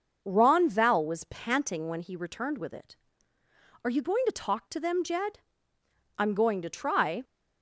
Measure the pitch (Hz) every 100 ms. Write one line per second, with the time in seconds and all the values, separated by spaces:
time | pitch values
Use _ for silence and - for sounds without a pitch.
0 | _ _ 196 190 240 330 339 196 233 190
1 | 156 170 - - - 262 - 170 160 165
2 | 175 180 170 - 254 277 160 - - -
3 | _ _ _ _ _ _ _ _ 240 247
4 | 269 427 494 - - 208 _ 330 339 349
5 | 320 339 415 - _ _ _ _ _ _
6 | _ - 208 196 226 196 165 - 277 381
7 | 165 180 262 _ _ _